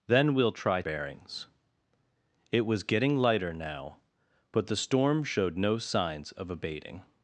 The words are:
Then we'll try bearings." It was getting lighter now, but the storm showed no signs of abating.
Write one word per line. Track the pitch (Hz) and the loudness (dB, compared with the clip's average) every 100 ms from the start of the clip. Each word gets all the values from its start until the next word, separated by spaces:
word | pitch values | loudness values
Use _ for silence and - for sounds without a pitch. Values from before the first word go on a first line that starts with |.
| - | 4
Then | 123 147 | 4 6
we'll | 131 117 | 4 2
try | - 107 92 | 2 0 0
bearings." | 80 76 71 - - - - _ _ _ _ _ _ _ _ _ _ | -2 -6 -6 -10 -16 -16 -16 _ _ _ _ _ _ _ _ _ _
It | 120 | 0
was | 110 107 | 2 -2
getting | - 110 135 143 | 0 0 2 4
lighter | 123 110 90 | 2 2 -2
now, | 80 80 71 69 - _ _ _ _ _ | -6 -8 -8 -12 -16 _ _ _ _ _
but | 113 101 | -2 0
the | 104 | -4
storm | - 131 139 156 | 0 2 4 2
showed | 143 - 92 82 | 0 0 0 0
no | 101 113 | 0 0
signs | - 107 87 76 73 | -2 -2 -2 -6 -12
of | - 90 | -12 -10
abating. | 85 82 76 - 87 - _ | -6 -6 -8 -12 -16 -18 _